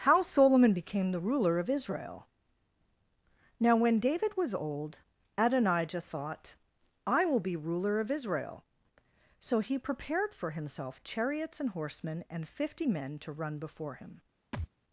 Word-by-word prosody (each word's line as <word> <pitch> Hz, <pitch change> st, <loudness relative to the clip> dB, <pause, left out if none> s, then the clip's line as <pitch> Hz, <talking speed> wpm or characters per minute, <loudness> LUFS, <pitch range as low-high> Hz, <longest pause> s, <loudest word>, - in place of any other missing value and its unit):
HOW 320 Hz, +7 st, +8 dB
SOLOMON 265 Hz, -, +8 dB
BECAME 185 Hz, +1 st, -1 dB
THE 180 Hz, -, -1 dB
RULER 180 Hz, -4 st, +2 dB
OF 175 Hz, -, -3 dB
ISRAEL 270 Hz, 0 st, -4 dB, 1.3 s
Now 235 Hz, 0 st, +7 dB
when 230 Hz, -1 st, +5 dB
David 345 Hz, -, +1 dB
was 345 Hz, -, 0 dB
old, 150 Hz, -1 st, -6 dB, 0.4 s
Adonijah 185 Hz, -8 st, +3 dB
thought, 155 Hz, -2 st, -8 dB, 0.5 s
"I 365 Hz, -, +4 dB
will 275 Hz, -9 st, +2 dB
be 180 Hz, -1 st, -3 dB
ruler 175 Hz, +7 st, -1 dB
of 220 Hz, -, -2 dB
Israel." 280 Hz, -4 st, -3 dB, 0.8 s
So 235 Hz, -4 st, +1 dB
he 265 Hz, +5 st, -1 dB
prepared 305 Hz, +10 st, -3 dB
for 170 Hz, -3 st, -5 dB
himself 140 Hz, -4 st, -8 dB
chariots 295 Hz, +8 st, -3 dB
and 265 Hz, -5 st, -2 dB
horsemen 160 Hz, 0 st, -6 dB
and 160 Hz, -1 st, -7 dB
fifty 295 Hz, -, -4 dB
men 150 Hz, -, -2 dB
to 155 Hz, +1 st, -10 dB
run 150 Hz, 0 st, -6 dB
before 155 Hz, -3 st, -9 dB
him. -, -, -18 dB
205 Hz, 140 wpm, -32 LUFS, 160-270 Hz, 1.3 s, HOW